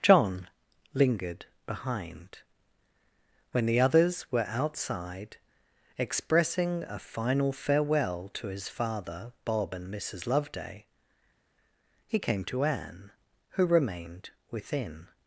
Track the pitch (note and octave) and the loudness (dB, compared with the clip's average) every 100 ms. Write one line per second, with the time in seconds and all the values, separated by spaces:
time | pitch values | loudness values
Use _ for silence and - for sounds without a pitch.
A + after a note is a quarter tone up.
0 | - F#3 G2+ F#2 F2+ _ _ _ _ C3+ | 10 8 8 -2 -10 _ _ _ _ 2
1 | C3 A2 F2+ E2+ - _ - G#2 B2+ A#2 | 2 2 -4 -8 -14 _ -10 -6 -4 -4
2 | E2+ E2 F2 - _ _ _ _ _ _ | -6 -12 -18 -20 _ _ _ _ _ _
3 | _ _ _ _ _ B2+ A2+ A#2 C3 D#3+ | _ _ _ _ _ -2 2 4 6 6
4 | F3 F3 - A#2+ G#2+ A2+ D3+ - - G2 | 4 0 -2 -2 0 -2 -2 -4 -6 -4
5 | F2 F2+ G#2+ - _ _ _ _ _ - | -6 -8 -12 -16 _ _ _ _ _ -6
6 | B2 - - E3 D#3+ - F3 F3 E3+ G#2 | -4 -4 2 2 2 0 -2 -2 -6 -10
7 | - - A#2 C#3 C#3 C3 - D3 D3 D3+ | -8 -4 0 2 2 -2 0 2 4 2
8 | G#2 F2 G2 - G#2 G2 - - A2+ A2 | 0 -4 -6 -8 -6 -6 -8 -4 -2 -2
9 | F2+ E2+ A#2 - - A2 F2+ F2+ F2+ G2+ | -6 -10 -10 -8 -2 0 0 -4 -6 -8
10 | - F#2 A#2 C#3 C#3+ - E2+ G2 - _ | -8 -6 0 0 0 -8 -10 -12 -18 _
11 | _ _ _ _ _ _ _ _ _ _ | _ _ _ _ _ _ _ _ _ _
12 | _ A3 - G2+ F#2 B2+ D3 A#2 D#2 F2 | _ -2 0 0 0 0 0 0 -6 -14
13 | G2+ _ _ _ _ - F3+ E3+ B2 F2 | -18 _ _ _ _ 0 4 4 4 -4
14 | E2+ F2+ - _ _ A2 - C#3+ G2 D#2 | -10 -12 -16 _ _ -8 -4 -4 -4 -8
15 | F2 _ | -16 _